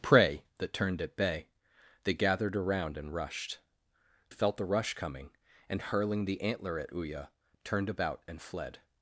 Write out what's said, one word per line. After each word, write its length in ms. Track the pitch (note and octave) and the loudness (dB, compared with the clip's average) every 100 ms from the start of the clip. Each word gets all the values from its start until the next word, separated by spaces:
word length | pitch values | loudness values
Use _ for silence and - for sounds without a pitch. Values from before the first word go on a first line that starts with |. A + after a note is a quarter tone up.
Prey 440 | - C3 F2 D2 _ - | 10 8 8 2 _ -8
that 180 | F#2 | -6
turned 280 | - G2 F2 | -2 -2 0
at 140 | D#2+ - | -4 0
bay 340 | F#2+ D#2+ - _ _ _ - _ | 0 0 -8 _ _ _ -20 _
they 100 | - | -2
gathered 420 | E2+ G2 F#2+ G#2 G2 | 2 4 4 2 0
around 400 | F#2 G2 D#2+ D2+ | 0 0 -2 -6
and 180 | D2 | -6
rushed. 460 | E2 D2+ - - - _ _ _ _ _ _ _ | -6 -6 -8 -10 -12 _ _ _ _ _ _ _
Felt 280 | - G#2 - | 0 0 0
the 80 | |
rush 300 | F2+ G2+ A#2+ | 0 0 0
coming, 360 | - E2 C2+ C#2 _ _ - _ | -4 -6 -6 -14 _ _ -20 _
and 120 | F#2+ | -6
hurling 440 | - G#2 G#2 G#2 | 0 0 2 0
the 160 | G2 F#2+ | 0 0
antler 380 | G2+ A#2+ F#2 E2 | -2 -2 -4 -4
at 140 | C#2+ | -4
Uya, 380 | F2 D#2+ D2 C#2+ _ _ _ | -6 -6 -6 -10 _ _ _
turned 240 | - G#2 G2 | -2 0 0
about 340 | F#2 E2+ C#2+ - | 0 -2 -2 -10
and 120 | D#2+ | -14
fled. 380 | - F2+ C2+ - _ _ | -8 -8 -8 -12 _ _